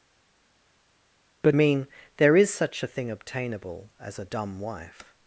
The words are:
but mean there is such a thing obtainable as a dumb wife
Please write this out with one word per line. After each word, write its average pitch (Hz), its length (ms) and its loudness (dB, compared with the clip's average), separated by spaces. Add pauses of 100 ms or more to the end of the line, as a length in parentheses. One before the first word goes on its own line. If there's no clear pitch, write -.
(1400)
but 147 140 4
mean 143 340 2 (300)
there 151 180 6
is 202 160 4
such - 300 -6
a 131 60 -6
thing 123 220 -8
obtainable 101 880 -10
as 104 200 -16
a 101 80 -12
dumb 101 340 -8
wife 98 460 -12 (240)